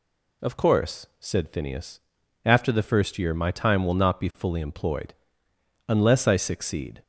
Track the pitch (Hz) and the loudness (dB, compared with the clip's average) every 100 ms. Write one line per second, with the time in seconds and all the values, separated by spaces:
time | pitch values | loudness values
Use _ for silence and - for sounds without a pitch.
0 | _ _ _ _ 120 - 170 98 - - | _ _ _ _ -8 0 2 2 0 -12
1 | - _ - 101 78 87 73 67 - - | -20 _ -4 -2 -2 -6 -6 -8 -12 -20
2 | _ _ _ _ 113 120 - 110 - 110 | _ _ _ _ 2 2 4 -2 2 0
3 | 98 - 85 82 85 - 113 98 92 90 | 0 -2 -4 -2 -4 -2 0 2 2 2
4 | 95 90 92 _ 98 82 73 - 85 69 | 2 0 -6 _ -4 -4 -6 -6 -4 -4
5 | - _ _ _ _ _ _ _ - 107 | -8 _ _ _ _ _ _ _ -2 2
6 | 107 131 - 95 - 85 - 80 64 55 | 4 4 4 0 0 -8 -6 -8 -8 -14